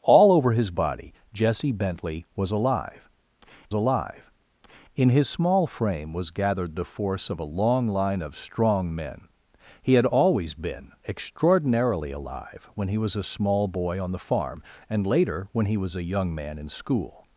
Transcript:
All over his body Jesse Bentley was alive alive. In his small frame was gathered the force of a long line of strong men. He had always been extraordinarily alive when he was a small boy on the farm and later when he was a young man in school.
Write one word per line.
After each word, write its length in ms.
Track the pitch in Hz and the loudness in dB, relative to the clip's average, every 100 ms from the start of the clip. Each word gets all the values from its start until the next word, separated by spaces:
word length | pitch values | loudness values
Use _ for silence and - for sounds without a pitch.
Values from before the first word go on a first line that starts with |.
All 280 | - 151 202 | 8 8 8
over 220 | 175 127 | 6 4
his 180 | 113 104 | 2 0
body 420 | 87 80 64 - _ _ | -2 -2 -4 -12 _ _
Jesse 400 | 101 113 110 147 | -2 0 0 -4
Bentley 540 | 104 98 85 85 80 - | -2 -4 -4 -8 -8 -10
was 140 | - 95 | -6 -4
alive 580 | 104 123 113 - - _ _ _ _ - - _ | -2 -2 -2 -6 -16 _ _ _ _ -20 -20 _
alive. 580 | 104 120 127 62 - - _ _ _ - - - - | -2 0 0 -4 -12 -20 _ _ _ -20 -20 -12 2
In 120 | 127 | 4
his 200 | 131 139 | 4 2
small 400 | - 170 190 160 | 0 2 2 0
frame 440 | - 107 82 78 | 0 -2 -2 -4
was 180 | 85 87 | -6 -6
gathered 440 | - 98 95 87 | -2 0 0 -2
the 100 | 80 | -4
force 460 | 85 - 101 95 - | -8 -4 -4 -4 -6
of 80 | 85 | -8
a 140 | 76 | -6
long 340 | 85 110 127 117 | 0 2 2 0
line 340 | 98 98 98 | 0 0 -2
of 160 | 78 - | -4 -10
strong 560 | - - 113 101 87 | -12 0 2 2 0
men. 360 | 80 76 - - _ _ _ - - | -4 -6 -10 -20 _ _ _ -20 -8
He 140 | - | 4
had 100 | 127 | 4
always 500 | 120 127 180 123 82 | 6 4 4 2 -2
been 360 | 76 82 69 67 _ - | -6 -6 -6 -14 _ -10
extraordinarily 1040 | - - - 165 185 147 117 123 90 73 | -8 -10 0 4 4 4 2 2 0 -4
alive 580 | 69 67 65 - - - | -6 -8 -10 -12 -18 -14
when 140 | - 95 | -6 -2
he 100 | 107 | 0
was 160 | 110 | -2
a 80 | 104 | -2
small 460 | 95 - 101 101 104 | -6 -2 0 2 0
boy 340 | 92 90 90 | -2 -4 -2
on 80 | 90 | -4
the 80 | 90 | -6
farm 440 | - 120 69 69 - - - | -2 -2 -2 -10 -16 -20 -6
and 180 | 107 98 | -2 0
later 420 | 139 180 80 101 | 2 0 -2 -4
when 140 | 117 101 | -2 0
he 100 | 107 | 0
was 180 | 95 | -2
a 80 | 90 | -4
young 320 | 87 98 90 | -2 -2 -2
man 240 | 80 73 76 | -4 -8 -10
in 100 | 76 | -10
school. 600 | - - 123 73 - _ | -12 -2 -2 -2 -12 _